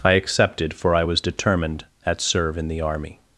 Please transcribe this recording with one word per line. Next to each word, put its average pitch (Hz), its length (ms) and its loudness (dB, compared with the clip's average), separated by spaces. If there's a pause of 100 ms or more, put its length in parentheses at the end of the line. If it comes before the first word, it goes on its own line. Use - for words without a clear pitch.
I 92 100 6
accepted, 95 600 2
for 87 220 0
I 85 80 4
was 82 180 0
determined 85 640 -2 (200)
at 85 160 -2
serve 82 360 -2
in 80 120 -4
the 80 120 -4
army. 78 400 -6 (180)